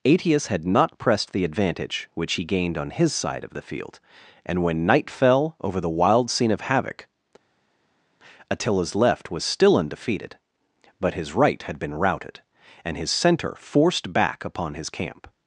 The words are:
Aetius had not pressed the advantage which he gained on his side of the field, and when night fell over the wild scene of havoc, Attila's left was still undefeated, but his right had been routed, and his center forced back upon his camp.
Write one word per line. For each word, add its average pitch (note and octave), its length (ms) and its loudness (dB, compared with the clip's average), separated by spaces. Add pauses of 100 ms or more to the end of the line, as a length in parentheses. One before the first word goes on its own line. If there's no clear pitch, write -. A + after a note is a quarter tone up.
Aetius D3+ 440 2
had E2 180 -2
not A#2 320 2
pressed - 340 0
the F#2+ 140 0
advantage - 680 -2
which E2+ 180 -4
he F#2 100 -4
gained F2 340 -2
on D2 120 -6
his D#3 240 0
side C2 300 -4
of - 100 -16
the C#2+ 80 -8
field, - 380 -12 (440)
and F2 200 0
when E2 240 0
night B2+ 240 2
fell C3+ 500 2
over F#2+ 180 -2
the E2+ 160 -2
wild G#2+ 360 4
scene A#2+ 180 0
of G2+ 120 0
havoc, - 460 -4 (1400)
Attila's F#2+ 420 -2
left G#2 380 0
was E2 140 -6
still F#3 320 4
undefeated, E2+ 580 -4 (640)
but F2+ 140 0
his D#2+ 200 -8
right G#2+ 300 2
had D#2 160 -10
been D2 160 -6
routed, E2+ 460 -2 (420)
and D#2+ 140 -6
his D#2+ 140 -6
center - 460 2
forced - 540 0
back F#2+ 320 0
upon E2+ 300 -6
his D2+ 160 -10
camp. - 400 -10 (180)